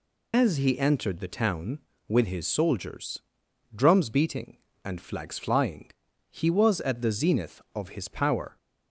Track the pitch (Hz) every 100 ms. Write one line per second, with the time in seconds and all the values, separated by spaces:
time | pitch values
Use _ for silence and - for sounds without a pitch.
0 | _ _ _ 240 240 147 135 131 139 147
1 | 107 87 92 - 110 82 90 147 _ _
2 | _ 113 104 90 - - 165 113 - -
3 | - - _ _ _ _ _ 104 139 196
4 | 120 127 156 113 - - _ _ 98 90
5 | - 92 78 - - 127 120 76 - -
6 | _ _ _ - 165 180 220 185 135 120
7 | 117 107 160 135 80 - _ 107 92 -
8 | - - 147 110 - _ _ _ _